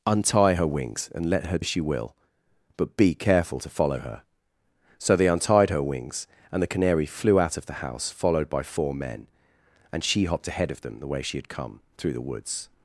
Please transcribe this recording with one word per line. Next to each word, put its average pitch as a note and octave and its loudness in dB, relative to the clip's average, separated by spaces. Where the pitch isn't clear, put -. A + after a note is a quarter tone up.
Untie G2+ 4
her E2+ 0
wings C2+ -6
and E2 -4
let E2+ 0
her E2+ -2
as - -4
she - -2
will, C2 -4
but - -4
be F#2 6
careful F2 2
to D2+ -10
follow C#2+ 0
her.' A#1 -12
So - 4
they F2+ 6
untied G2 4
her D2+ 0
wings, C#2 -6
and F#2 -2
the F2 2
canary F2 2
flew G2+ 2
out E2 0
of D#2+ -10
the - -10
house B1 -8
followed D#2+ 0
by C#2 -2
four C#2+ -4
men, B1+ -8
and D#2+ -6
she G2+ 0
hopped E2 -2
ahead F2 -2
of - -10
them A1 -12
the C2+ -10
way C#2 -4
she - -6
had - -12
come A1+ -10
through D#2+ -4
the A#1+ -6
woods. B1 -10